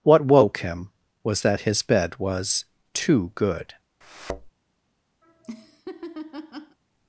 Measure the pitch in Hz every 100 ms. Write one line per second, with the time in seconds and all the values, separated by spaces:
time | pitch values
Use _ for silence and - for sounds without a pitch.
0 | 151 156 135 139 104 - 90 85 92 _
1 | _ _ 113 107 110 101 - 104 - 110
2 | 85 - 95 92 95 - - _ _ -
3 | - 135 90 - 104 82 - - _ _
4 | - - - - - _ _ _ _ _
5 | _ _ _ _ - 220 _ _ - -
6 | 339 320 302 277 311 277 302 _ _ _